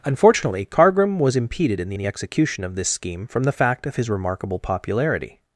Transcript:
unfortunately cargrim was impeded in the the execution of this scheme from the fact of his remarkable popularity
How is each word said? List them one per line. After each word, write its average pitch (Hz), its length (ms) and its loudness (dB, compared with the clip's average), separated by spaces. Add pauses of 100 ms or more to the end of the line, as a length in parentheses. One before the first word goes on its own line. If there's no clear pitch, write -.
unfortunately 135 600 4
cargrim 190 540 4
was 131 160 2
impeded 117 440 -2
in 90 100 -6
the 101 100 -6
the 101 100 -4
execution - 580 -2
of 92 100 -8
this 92 140 -4
scheme 90 380 -6
from - 180 -2
the 143 80 2
fact 127 340 0
of 143 120 -6
his 117 120 -2
remarkable 92 500 -2
popularity 98 800 -4 (160)